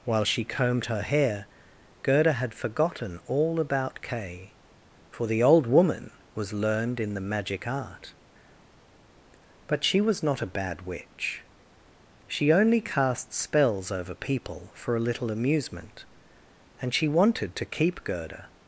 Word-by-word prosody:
While 110 -3 +1
she 115 +2 +1
combed 125 0 0
her 110 -3 -2
hair 115 -5 +1 0.6
Gerda 155 +4 +5
had 125 -3 -3
forgotten 115 - -2
all 160 +4 +1
about 135 -4 -2
Kay, 95 -6 -8 0.5
for 115 - -4
the 110 +1 +1
old 155 0 +7
woman 155 +6 +4 0.2
was 105 -1 -5
learned 110 +3 -1
in 105 -2 -3
the 100 - -5
magic 100 +1 -4
art, 135 +3 -7 1.5
but - - -1
she 190 - +5
was 210 -3 +1
not 145 -4 0
a - - -2
bad 95 -1 -5
witch, 90 -1 -6 0.8
she 150 +2 +3
only 225 +6 +6
cast 135 - -1
spells 110 -11 +2
over 90 -1 -5
people 135 +3 -6
for 120 - -3
a - - 0
little 120 0 -2
amusement, 130 +6 -2 0.7
and 125 -1 -4
she 155 - +3
wanted 185 +10 +3
to - - -3
keep 170 +3 -1
Gerda. 80 -3 -7
120 Hz, 140 wpm, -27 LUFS, 105-150 Hz, 1.5 s, old